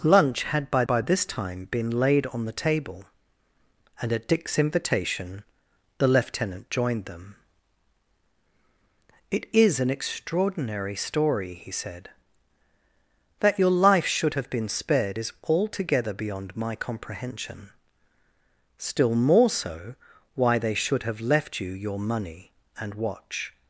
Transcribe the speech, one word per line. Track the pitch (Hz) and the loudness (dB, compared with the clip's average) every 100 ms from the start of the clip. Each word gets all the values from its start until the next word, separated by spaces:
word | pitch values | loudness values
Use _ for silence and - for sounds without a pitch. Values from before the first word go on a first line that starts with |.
Lunch | 156 196 143 120 | 8 6 6 0
had | - 151 139 | -2 -2 2
by | 135 123 | 2 4
by | 120 | 2
this | 113 190 - | 2 0 0
time | - 95 90 92 | -4 -4 -6 -4
been | 120 113 | -2 0
laid | 117 131 143 135 | 2 4 4 2
on | 120 110 | -4 -6
the | - | -2
table, | 160 156 131 90 - _ _ _ _ _ _ _ _ - | 0 -2 -4 -14 -18 _ _ _ _ _ _ _ _ -8
and | 117 | -2
at | 113 - | -2 2
Dick's | 165 - - | 0 2 0
invitation | 151 170 - 110 87 - 90 98 - _ _ _ _ _ | 2 0 0 0 0 -6 -8 -12 -16 _ _ _ _ _
the | 131 | 4
Lieutenant | 131 - - 104 90 - | 4 2 -4 -4 -6 -6
joined | - 120 113 92 | -2 -2 -2 -6
them. | 87 95 104 _ _ _ _ _ _ _ _ _ _ _ _ _ _ _ _ _ _ _ | -14 -16 -20 _ _ _ _ _ _ _ _ _ _ _ _ _ _ _ _ _ _ _
"It | - - | -4 2
is | 220 220 131 | 6 6 6
an | 127 | 0
extraordinary | 131 - - - 170 196 185 120 104 98 101 | 0 -6 -8 -4 0 0 -2 -4 -4 -4 -6
story!" | - 151 151 117 90 | -4 0 2 0 -4
he | 90 - | -10 -10
said. | - 101 87 - _ _ _ _ _ _ _ _ _ _ _ _ _ | -8 -8 -12 -18 _ _ _ _ _ _ _ _ _ _ _ _ _
"That | 208 196 | 0 4
your | 185 | 2
life | 180 196 190 - | 6 6 6 2
should | - 156 | 0 0
have | 139 127 | -2 -4
been | 123 110 | -4 -4
spared | - - 143 101 101 | -6 0 0 0 -4
is | 113 - | -8 -8
altogether | - 165 208 - 180 135 110 | 0 0 0 -4 0 0 0
beyond | 101 107 98 95 101 | -6 -6 -6 -8 -6
my | 113 110 | -6 -6
comprehension, | - 113 - 101 127 110 - 92 95 _ _ _ _ _ _ _ _ _ _ _ | -8 -8 -10 -10 -8 -10 -12 -12 -16 _ _ _ _ _ _ _ _ _ _ _
still | - - 123 117 | -6 2 2 4
more | 127 185 240 | 6 6 6
so | - - 80 92 127 - - _ | 0 -8 -10 -12 -16 -20 -20 _
why | - 123 117 | 0 2 2
they | 110 | 0
should | 104 - 127 | -2 0 -2
have | 117 110 | -2 -4
left | 117 151 - - | 0 0 0 -8
you | 92 | -8
your | 95 104 101 | -6 -6 -4
money | 104 113 92 82 - _ _ - | -2 -2 -4 -10 -20 _ _ -12
and | 107 | -10
watch." | 101 110 92 _ - - _ | -4 -6 -6 _ -10 -10 _